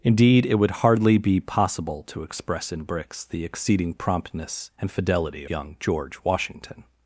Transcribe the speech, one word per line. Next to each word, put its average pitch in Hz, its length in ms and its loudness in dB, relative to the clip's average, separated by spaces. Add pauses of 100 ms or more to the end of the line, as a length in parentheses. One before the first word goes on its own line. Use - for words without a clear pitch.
Indeed, 120 420 6
it 123 100 0
would 101 260 2
hardly 110 360 6
be 95 220 2
possible 82 680 -2
to 80 160 -12
express - 480 -8
in 82 120 -8
bricks 80 400 -10
the 82 220 -8
exceeding 87 480 0
promptness - 840 -6
and 98 100 -6
fidelity 82 600 -2
young 78 300 -6
George 78 440 -4
Washington. - 640 -6 (200)